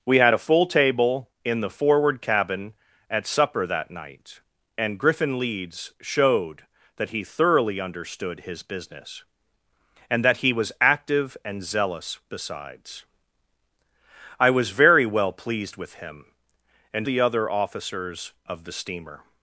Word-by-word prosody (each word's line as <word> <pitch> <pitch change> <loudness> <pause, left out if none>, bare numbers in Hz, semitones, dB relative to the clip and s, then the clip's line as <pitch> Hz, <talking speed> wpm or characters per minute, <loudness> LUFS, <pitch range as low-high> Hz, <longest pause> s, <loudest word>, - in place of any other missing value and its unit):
We 130 +1 +5
had 120 -3 +7
a 110 - +3
full 165 +3 +3
table 130 -4 +2 0.2
in 115 -1 -1
the 100 -3 -4
forward 145 0 +2
cabin 105 -1 -1 0.4
at - - -2
supper - - +1
that - - -4
night, - - -16 0.4
and 105 -3 -3
Griffin 150 -1 +1
Leeds 95 -8 -6
showed 135 - +1 0.3
that - - -4
he 105 -3 -5
thoroughly 115 - +2
understood 85 -3 -9
his - - -11
business, - - -12 0.8
and 120 -1 0
that 125 - +5
he 130 -2 +3
was 110 -3 -3
active 145 -2 +3
and 100 -2 -8
zealous 90 -3 -4
besides. 70 -3 -11 1.3
I 125 0 +7
was 125 -5 +1
very 130 - +8
well 105 -4 -1
pleased 110 -5 -7
with - - -12
him, 75 -1 -15 0.7
and 110 +4 -4
the 130 0 -2
other 120 -3 +1
officers 90 -3 -6
of 85 - -10
the - - -13
steamer. 85 -6 -10
110 Hz, 140 wpm, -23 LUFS, 95-130 Hz, 1.3 s, very